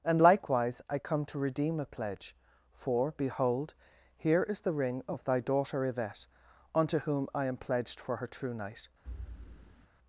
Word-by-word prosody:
And 165 Hz, 0 st, +3 dB
likewise 135 Hz, -, +6 dB
I 145 Hz, -, -1 dB
come 150 Hz, 0 st, -2 dB
to 145 Hz, -, -7 dB
redeem 145 Hz, +4 st, -1 dB
a 145 Hz, -, -3 dB
pledge, 105 Hz, -6 st, -7 dB, 0.4 s
for, 125 Hz, +4 st, 0 dB
behold, 135 Hz, 0 st, -1 dB, 0.4 s
here 160 Hz, +3 st, +3 dB
is 210 Hz, -1 st, -1 dB
the 185 Hz, -, 0 dB
ring 130 Hz, -4 st, -1 dB
of -, -, -6 dB
thy 130 Hz, -1 st, +2 dB
daughter 135 Hz, +2 st, 0 dB
Yvette, 115 Hz, -, -4 dB, 0.5 s
unto 160 Hz, 0 st, +4 dB
whom 145 Hz, -3 st, -1 dB
I 140 Hz, -1 st, 0 dB
am 130 Hz, -1 st, -3 dB
pledged 125 Hz, -3 st, -1 dB
for 125 Hz, -2 st, -4 dB
her 125 Hz, +1 st, -6 dB
true 125 Hz, 0 st, -5 dB
knight. 105 Hz, 0 st, -10 dB
135 Hz, 160 wpm, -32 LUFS, 125-150 Hz, 0.5 s, likewise